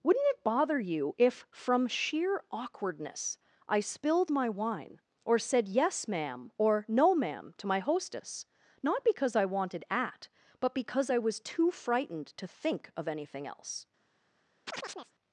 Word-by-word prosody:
Wouldn't 290 -2 +5
it 275 - -2
bother 285 +7 +3
you 160 -8 -2
if 245 0 +4
from 250 0 +2
sheer 335 - 0
awkwardness - - -5 0.3
I 210 - +3
spilled 310 - +1
my 270 -4 +2
wine 220 +1 -4 0.2
or 230 0 +5
said 235 -1 +2
'yes, 270 - +2
ma'am,' 145 -10 -4
or 215 -1 +4
'no, 290 +12 +6
ma'am,' 285 -8 -2
to 200 - -10
my 190 0 +3
hostess, 310 - -2 0.4
not - - +1
because 275 - +2
I 210 -3 +5
wanted 190 -2 -3
at, - - -2 0.3
but 255 +1 0
because 265 +1 -1
I 245 - +4
was 220 -2 -1
too 335 +8 +2
frightened 240 - -2
to 190 - -8
think 315 - -4
of 165 0 -5
anything 145 -2 -7
else? - - -8
240 Hz, 150 wpm, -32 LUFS, 195-290 Hz, 0.4 s, no